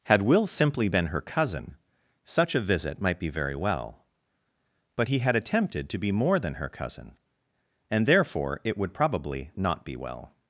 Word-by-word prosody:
Had 105 Hz, -2 st, +5 dB
Will 200 Hz, -, +5 dB
simply 145 Hz, -, +3 dB
been 90 Hz, -3 st, +2 dB
her -, -, -4 dB
cousin, -, -, -2 dB, 0.5 s
such 165 Hz, -1 st, +2 dB
a 130 Hz, -, +3 dB
visit 95 Hz, -4 st, -1 dB
might 90 Hz, -3 st, 0 dB
be 85 Hz, -, -4 dB
very 70 Hz, -3 st, -3 dB
well; 70 Hz, -, -4 dB, 0.9 s
but 120 Hz, +1 st, 0 dB
he 135 Hz, 0 st, +1 dB
had 125 Hz, -1 st, +2 dB
attempted 175 Hz, -, 0 dB
to -, -, -4 dB
be 100 Hz, -1 st, -2 dB
more 175 Hz, -, +3 dB
than 70 Hz, -, -5 dB
her -, -, -6 dB
cousin, -, -, -8 dB, 0.7 s
and 110 Hz, 0 st, +2 dB
therefore 70 Hz, -5 st, +3 dB
it 110 Hz, -2 st, -2 dB
would 95 Hz, -3 st, -3 dB
probably 70 Hz, +2 st, -2 dB
not 95 Hz, -3 st, -2 dB
be 65 Hz, -, -10 dB
well. 65 Hz, -, -11 dB
100 Hz, 175 wpm, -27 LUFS, 80-125 Hz, 0.9 s, Had